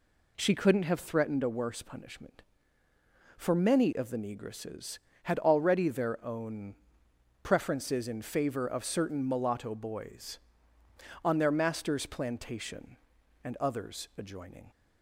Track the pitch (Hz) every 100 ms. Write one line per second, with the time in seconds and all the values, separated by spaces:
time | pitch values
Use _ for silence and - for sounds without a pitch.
0 | _ _ _ - - - 196 196 165 175
1 | - 160 147 143 127 113 117 - - 120
2 | 123 - - - _ _ _ _ _ _
3 | _ _ - - - 170 196 269 214 -
4 | 120 120 104 101 107 - - - - -
5 | _ _ - 175 160 151 165 185 170 131
6 | 120 - 120 113 113 110 101 - _ _
7 | _ _ _ _ - 185 - 139 - 127
8 | 117 110 - 160 147 135 127 127 - -
9 | 160 147 131 127 123 120 117 110 110 107
10 | - - - - _ _ _ _ _ -
11 | - - 175 156 151 151 160 156 - 143
12 | - - 127 120 - 117 - - - 127
13 | _ _ _ _ 127 120 139 113 107 -
14 | - - 98 98 87 - 110 _ _ _